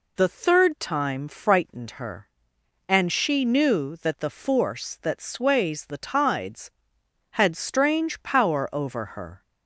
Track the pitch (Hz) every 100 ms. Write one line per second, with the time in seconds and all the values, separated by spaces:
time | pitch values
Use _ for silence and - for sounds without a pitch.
0 | _ - 185 - - 349 370 302 - 156
1 | 143 131 143 - - 185 - 123 117 -
2 | 117 92 - _ _ _ _ _ - 190
3 | 175 - - 285 247 254 302 190 139 160
4 | 160 - 151 - - 262 135 123 - -
5 | 165 - - - 254 277 175 151 - 143
6 | - 277 285 147 95 113 - _ _ _
7 | _ _ _ - 196 165 - 262 285 320
8 | 320 - - 269 202 147 135 147 139 117
9 | 107 - 85 90 _ _